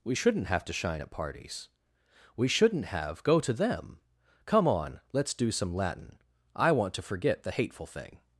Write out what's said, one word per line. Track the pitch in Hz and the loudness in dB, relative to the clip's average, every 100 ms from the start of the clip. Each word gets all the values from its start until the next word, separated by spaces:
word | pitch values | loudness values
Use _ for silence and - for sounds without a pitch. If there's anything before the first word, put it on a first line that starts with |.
We | - | -2
shouldn't | 127 233 214 90 | 2 4 2 0
have | 87 - | 0 -2
to | |
shine | - 90 78 | -4 -2 -4
at | 71 | -6
parties." | - 76 - - - - _ _ _ _ _ - - | -8 -8 -8 -14 -14 -16 _ _ _ _ _ -16 -2
"We | 131 | 0
shouldn't | - 226 180 92 | 6 4 4 -2
have | 90 76 80 | -4 -4 -2
go | - 160 | 2 4
to | - | 2
them! | 117 220 85 69 - _ _ _ _ - | 0 0 -2 -8 -18 _ _ _ _ 2
Come | 214 165 | 4 4
on, | 92 71 - _ | 2 -2 -10 _
let's | 135 139 | -2 -2
do | - 117 | 0 0
some | - 92 | 0 -2
Latin. | 87 92 - - - _ _ _ - | -2 -2 -4 -14 -20 _ _ _ 0
I | 147 | 2
want | 143 98 - | 4 0 -4
to | |
forget | - 92 131 - | -8 -2 0 0
the | 98 | -4
hateful | - 113 - - | -4 -4 -6 -12
thing." | - - - _ | -12 -14 -18 _